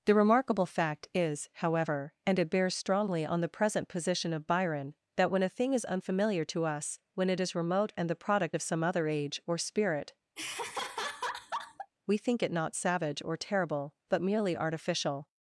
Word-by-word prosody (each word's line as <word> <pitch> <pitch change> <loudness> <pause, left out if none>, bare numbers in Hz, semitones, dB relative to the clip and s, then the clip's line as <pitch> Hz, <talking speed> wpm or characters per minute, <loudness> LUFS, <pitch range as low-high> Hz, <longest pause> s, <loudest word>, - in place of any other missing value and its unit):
The 210 0 +7
remarkable 220 -1 +6
fact 160 -4 -2
is, 160 -5 0
however, 165 -5 -1
and 190 -1 +4
it 170 -3 +2
bears 185 +1 +3
strongly 190 -3 +1
on 170 +3 0
the 170 -2 -3
present 215 -1 +1
position 175 -1 -1
of 155 -1 -5
Byron, 155 -5 0 0.2
that 185 -2 +5
when 190 +1 +3
a 185 - +2
thing 250 +8 0
is 245 - 0
unfamiliar 190 0 0
to 165 +2 -1
us, 150 -1 -2 0.2
when 185 -2 +1
it 185 0 +1
is 185 -1 0
remote 185 +5 +1
and 170 -1 -1
the 170 - 0
product 170 -3 +1
of 165 - 0
some 165 0 0
other 170 -2 +1
age 145 -1 -2
or 170 - 0
spirit, 170 -3 0 1.9
we 200 +1 +3
think 235 +2 0
it - - +1
not 165 -2 -1
savage 170 -6 0
or 165 0 -3
terrible, 155 -7 -1
but 190 -3 +2
merely 190 -2 +1
artificial. 160 -3 -1
175 Hz, 180 wpm, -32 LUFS, 160-190 Hz, 1.9 s, The